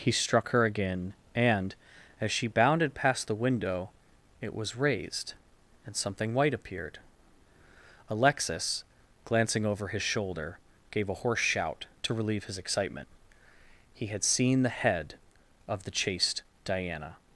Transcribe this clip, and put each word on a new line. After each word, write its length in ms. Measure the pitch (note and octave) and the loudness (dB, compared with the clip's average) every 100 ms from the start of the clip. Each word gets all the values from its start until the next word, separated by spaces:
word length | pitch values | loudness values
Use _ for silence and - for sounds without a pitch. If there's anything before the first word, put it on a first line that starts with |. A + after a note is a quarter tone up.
He 100 | - | 2
struck 380 | A2+ - A#2+ - | 2 4 2 4
her 160 | B2 | 4
again, 480 | A2+ G#2 F#2+ F#2 F#2 - - | 4 2 0 -2 -6 -10 -6
and, 400 | A#2+ A#2+ G#2 F#2+ - - - - - | 2 4 4 0 -8 -20 -20 -20 -6
as 120 | G#2+ | -2
she 160 | - A#2+ | -2 0
bounded 480 | A2 B2 D#3+ D#3 | 4 6 4 0
past 320 | - C3+ B2 - | 2 0 0 -4
the 80 | |
window 560 | G#2+ B2 B2 F#2+ F#2 F#2 - _ - _ - | 0 0 0 0 -2 -6 -14 _ -20 _ -12
it 140 | A2 | -8
was 200 | G#2 G#2+ | -6 -6
raised, 600 | A#2+ C#3+ G#2 E2+ - - - _ _ _ _ | 0 0 0 -4 -8 -8 -14 _ _ _ _
and 100 | - | -8
something 380 | G#2 G2+ G2 A2 | -4 -4 -2 0
white 220 | A#2+ D3 | 2 2
appeared. 420 | A#2+ - F2+ D#2+ - - _ - - _ _ - - - - - | 0 -6 -8 -8 -12 -20 _ -20 -20 _ _ -20 -20 -20 -20 -6
Alexis, 760 | A2 C3+ D3 - E2 - - - _ _ _ | 2 2 2 -4 -4 -4 -6 -8 _ _ _
glancing 380 | - A2+ A2+ A2+ | 0 2 2 2
over 260 | G#2+ G#2 G2+ | 0 0 -4
his 120 | G#2 | -2
shoulder, 560 | - A2 G2 E2 D#2 - - _ _ | -2 -2 -2 -6 -8 -10 -20 _ _
gave 180 | - G2+ | -2 -2
a 60 | |
hoarse 260 | F#2 B2 A2+ | -2 0 0
shout, 460 | - G#2 E2+ - - - | 0 0 -2 -6 -14 -10
to 140 | - | -4
relieve 300 | A2+ G#2+ G#2+ | -2 0 -2
his 120 | - F#2+ | -4 -10
excitement; 520 | - - F#2+ B1 - - - - - - - - _ | -4 -2 -2 -6 -14 -20 -20 -20 -20 -20 -20 -20 _
he 140 | - A2 | -10 -6
had 160 | G#2 | -2
seen 400 | - - B2+ C3 | 0 4 4 4
the 60 | B2+ | 2
head 440 | - A#2+ F2 D2+ - - - _ _ - | 2 2 2 -4 -14 -20 -20 _ _ -6
of 160 | G#2 | -6
the 80 | - | -4
chaste 500 | - - F2+ - - - _ | -2 -2 0 -2 -2 -10 _
Diana. 520 | - F#2 F2+ D#2 D2+ - _ | -2 -2 -2 -6 -10 -14 _